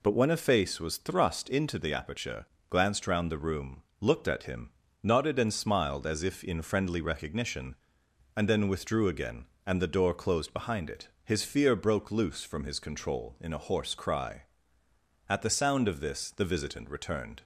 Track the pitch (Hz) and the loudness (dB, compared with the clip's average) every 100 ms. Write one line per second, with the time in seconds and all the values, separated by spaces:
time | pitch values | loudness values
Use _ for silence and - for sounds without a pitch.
0 | 104 110 139 165 - 120 90 - 82 - | 4 4 4 4 4 4 4 -2 -6 -6
1 | - 185 110 - - 135 151 95 78 67 | -2 2 2 0 -2 0 0 -2 -2 -2
2 | - 67 65 55 - _ _ 90 98 101 | -4 -8 -8 -8 -12 _ _ 2 2 0
3 | - 87 85 78 80 78 67 69 _ _ | 0 0 0 -2 -2 -4 -6 -14 _ _
4 | 107 160 - 64 - 62 58 _ _ _ | 2 2 2 -2 -4 -10 -12 _ _ _
5 | 98 120 151 131 110 - 110 101 73 69 | 4 4 4 2 2 2 2 2 2 -2
6 | 78 78 92 - - 82 80 98 92 87 | -2 -2 -2 -4 -4 -4 0 0 0 0
7 | 80 78 78 101 120 - 65 - _ _ | -2 -4 -4 -4 -4 -6 -8 -14 _ _
8 | _ _ _ - 107 107 101 95 - 113 | _ _ _ -2 2 4 4 0 0 2
9 | 101 73 64 60 - _ - 92 87 92 | 2 0 -6 -8 -16 _ -2 0 2 4
10 | 90 85 - 85 73 - - 113 69 55 | 2 2 0 0 -2 -8 -4 -4 -6 -10
11 | - _ - 107 - 143 143 107 104 107 | -16 _ -2 -2 2 4 4 4 4 2
12 | - 107 92 - - 78 67 71 - 76 | 0 0 0 -2 -8 -6 -6 -6 -6 -6
13 | - 65 57 - 82 78 - 90 - - | -4 -4 -6 -10 -8 -6 -2 -2 -2 -6
14 | - 73 60 55 - _ _ _ _ _ | -2 -2 -2 -10 -20 _ _ _ _ _
15 | _ _ - 101 113 - 143 135 110 73 | _ _ -4 -2 0 2 2 4 2 2
16 | 73 69 - - 92 85 69 - 58 71 | -4 -4 -10 -2 0 0 -2 -8 -10 -10
17 | - 78 57 57 | -6 -6 -6 -14